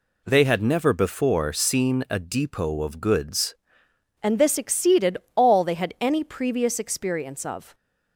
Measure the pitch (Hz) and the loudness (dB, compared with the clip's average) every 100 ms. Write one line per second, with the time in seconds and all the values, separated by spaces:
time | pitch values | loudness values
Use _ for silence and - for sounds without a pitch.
0 | _ _ - 139 135 110 113 165 156 92 | _ _ 2 4 4 4 2 2 2 2
1 | 95 - 139 87 76 - - 131 127 131 | 0 0 0 2 0 -2 0 0 0 0
2 | 127 104 85 120 147 - 80 76 76 78 | -2 -6 -4 -6 -4 -4 -4 -2 -6 -4
3 | 104 95 73 95 - - _ _ _ _ | 0 0 0 -4 -4 -8 _ _ _ _
4 | _ _ 214 220 294 - - - 349 370 | _ _ -2 2 2 0 -4 -2 2 4
5 | 185 185 _ - 247 196 170 165 180 - | 2 -4 _ 2 4 4 2 -4 -6 -2
6 | 240 311 302 - 254 240 240 233 214 - | -2 -2 -4 -4 -4 0 -2 -2 -8 -6
7 | 190 165 135 139 151 95 - _ _ _ | -4 -4 -6 -10 -10 -10 -14 _ _ _
8 | _ | _